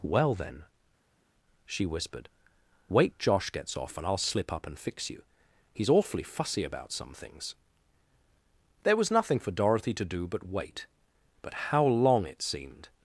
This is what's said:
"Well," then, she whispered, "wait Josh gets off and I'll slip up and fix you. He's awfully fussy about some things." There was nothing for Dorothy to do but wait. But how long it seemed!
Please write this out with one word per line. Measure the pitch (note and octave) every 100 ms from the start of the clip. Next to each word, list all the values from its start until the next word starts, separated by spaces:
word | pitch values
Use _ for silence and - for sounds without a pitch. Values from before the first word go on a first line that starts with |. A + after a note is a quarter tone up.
"Well," | D2+ G#2 D3+
then, | G2+ C2+ B1+ - _ _ _ _ _ _ _ _ _ -
she | - F#2+
whispered, | D#2+ - B1 - _ _ _ _ _ _
"wait | G2 F#3 -
Josh | - G2 -
gets | D2+ - -
off | C2 -
and | E2
I'll | G2
slip | - G#2 -
up | E2+ -
and |
fix | D2 - - -
you. | - _ _ _ _ _
He's | - G#2
awfully | F3 G3 F2
fussy | - - D#3 -
about | D#2 B1+ -
some | - -
things." | - - - - - _ _ _ _ _ _ _ _ _ _ _ _
There | G3 G#3+
was | G#3
nothing | A3+ - B2+
for | -
Dorothy | F2+ G#2 A2 B2
to | G#2+
do | F#2 F2 F2
but | G#2 F2+
wait. | F#2+ - - - _ _ _ _ _
But | - - -
how | D3
long | C#3+ A#2 C3 B2
it | D#2+ -
seemed! | - C#2+ C#2 C2 - _